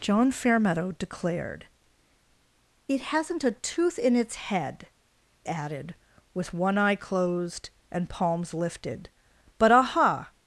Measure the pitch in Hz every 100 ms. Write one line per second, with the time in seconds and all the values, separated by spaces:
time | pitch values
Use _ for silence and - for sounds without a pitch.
0 | - 208 254 254 247 226 214 165 185 175
1 | 190 - 175 170 117 73 - _ _ _
2 | _ _ _ _ _ _ _ _ - 269
3 | - 311 311 339 254 202 - - 349 -
4 | 254 240 226 - - 190 135 - - _
5 | _ _ _ _ - 165 147 147 156 -
6 | _ _ _ 180 175 170 185 202 202 202
7 | - 185 180 175 175 - - _ _ 175
8 | 175 - 175 170 175 160 170 - - 120
9 | - _ _ _ _ _ 220 247 247 330
10 | 254 139 147 _